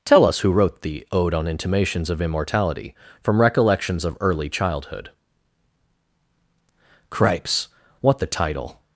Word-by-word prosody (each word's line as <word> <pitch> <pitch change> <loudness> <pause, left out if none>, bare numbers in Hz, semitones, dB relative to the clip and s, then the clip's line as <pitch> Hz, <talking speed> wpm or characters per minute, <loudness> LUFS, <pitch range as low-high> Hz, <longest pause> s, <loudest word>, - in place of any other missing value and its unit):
"Tell 290 0 +8
us - - +1
who 100 - +2
wrote 100 -1 +2
the 75 -1 -8
'Ode 90 -3 +1
on 80 0 -2
Intimations 90 +1 -2
of 85 -1 -3
Immortality 80 -3 -2 0.3
from 105 +1 +1
Recollections 110 -7 +3
of 85 -3 -4
Early 85 -7 -1
Childhood.' - - -5 2.0
Cripes! - - +1 0.3
what 135 +1 +4
the - - -3
title!" 80 -4 -4
90 Hz, 125 wpm, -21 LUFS, 80-100 Hz, 2.0 s, Tell